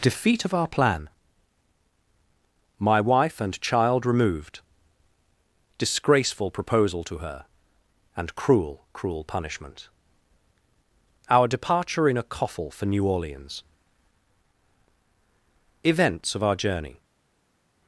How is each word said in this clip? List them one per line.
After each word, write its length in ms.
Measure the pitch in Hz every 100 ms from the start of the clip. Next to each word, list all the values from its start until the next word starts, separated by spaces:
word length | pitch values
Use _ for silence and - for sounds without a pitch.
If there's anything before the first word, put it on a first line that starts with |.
Defeat 440 | 127 - 220 233
of 80 | 190
our 120 | 185
plan. 440 | 160 - 127 82 76 _ _ _ _ _ _ _ _ _ _ _ _ _ _ _ _ _
My 200 | 101 107
wife 400 | 104 127 156 -
and 220 | 101 -
child 420 | - 120 117 127
removed. 580 | 120 120 110 80 78 - _ _ _ _ _ _ _ _ _ _ _ -
Disgraceful 720 | 120 - - 143 127 - 98
proposal 540 | - - 113 101 85
to 160 | 80 82
her, 260 | 80 67 - _ _ _ _ _ _ -
and 180 | 85
cruel 500 | - - 120 78 69 _
cruel 300 | - 98 80
punishment. 680 | 78 95 78 - 71 - - _ _ _ _ _ _ _ _ _ _ _ _ _ -
Our 180 | 123 123
departure 600 | 123 - 175 180 - 151
in 80 | 120
a 60 |
coffle 480 | - - 123 - 76
for 160 | - 101
New 180 | 101
Orleans. 560 | 98 92 80 69 69 - _ _ _ _ _ _ _ _ _ _ _ _ _ _ _ _ _ _ _ _ _ _
Events 500 | 160 165 156 80 -
of 80 | 101
our 140 | 104
journey. 420 | 95 104 90 73 71 _ _ _ _ _ _ _ _